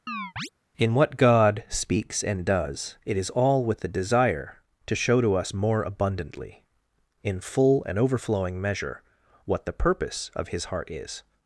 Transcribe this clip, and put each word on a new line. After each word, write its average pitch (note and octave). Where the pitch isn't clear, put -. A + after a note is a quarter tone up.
In A2+
what C#3
God A2+
speaks -
and F#2
does, D#2+
it G#2
is F#2+
all C3
with A2
the -
desire F#2+
to G#2+
show B2
to G#2+
us F2+
more G#2+
abundantly, F#2
in F#2+
full C3+
and F#2
overflowing G2+
measure, F#2+
what F#2+
the -
purpose -
of E2
His -
heart -
is. -